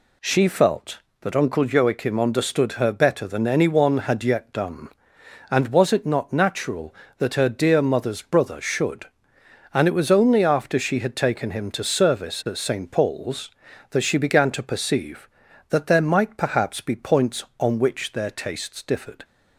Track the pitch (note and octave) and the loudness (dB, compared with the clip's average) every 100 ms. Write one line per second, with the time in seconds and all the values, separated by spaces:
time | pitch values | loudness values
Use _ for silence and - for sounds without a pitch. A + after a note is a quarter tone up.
0 | _ _ - F#3 F#3+ - A2+ D2+ - - | _ _ -2 2 2 4 2 2 -12 -18
1 | _ _ G#2 A#2+ C#3+ D3+ C3 C3+ B2 A2+ | _ _ -4 0 0 2 2 2 2 0
2 | B2+ A2 A#2+ A#2+ - - B2 - A#2 G#2 | -4 0 0 0 -2 -2 -2 0 -2 2
3 | D3 - G2 G#2 A2+ C#3 E3 D#3 C#3+ C#3 | 0 0 -8 -2 0 2 4 4 2 0
4 | - A2+ A#2 A#2 _ G#2+ F#2 D2+ D2+ _ | -2 -2 0 -2 _ -6 -6 -8 -16 _
5 | _ _ - - - C3 B2+ D3 F#3 G#3 | _ _ -20 -20 -2 0 2 2 4 2
6 | D3+ D3 - C#3+ F#3+ - - F2+ D#2 - | 0 -2 -2 0 0 -2 -8 -8 -10 -16
7 | - _ C3 - C3 A#2+ D#3 D#3+ C#3 C3 | -20 _ -4 0 0 2 2 4 2 0
8 | A#2 G#2 - E3+ C#3 D2+ - - B2 - | -2 -8 0 0 2 -6 -6 -2 -4 -4
9 | - _ _ _ _ - - C3+ D#3+ F3 | -18 _ _ _ _ -20 -4 0 2 2
10 | D#3 G3 A#3+ A#3 E3+ C#3+ - C3 - C3 | 4 4 6 4 4 2 0 -4 -2 -4
11 | B2 - C3 A#2 A2+ G2 G#2 - G#2+ - | -4 0 0 0 -6 -6 -8 -8 -6 2
12 | F#3 A2 E2+ - - F#2+ - G#2 F2+ - | 2 2 -6 -8 -8 -6 -4 -4 -2 0
13 | A#2+ C#2 - C3+ - _ - - _ C3+ | 0 -2 -8 -8 -12 _ -20 -20 _ -2
14 | - D3+ C#3+ D#3 C#3 - B2 A2 - C3 | 0 0 2 2 2 -4 -8 -8 -2 -2
15 | D2+ - - _ _ - _ D#3 D3 E3 | -4 -16 -20 _ _ -20 _ -4 2 2
16 | D#3 F3 G#3+ - - B2+ G2+ - - A#2 | 4 2 0 -4 -2 0 -2 -4 -6 -6
17 | - D3+ B2+ - - _ A#2+ A#2 B2+ - | 2 2 2 -4 -14 _ -2 2 0 -2
18 | - A#2+ G#2 - G2+ E2 - - - B2 | -10 -6 -6 -6 -8 -8 -10 -14 -6 -6
19 | - - - _ _ | -6 -20 -20 _ _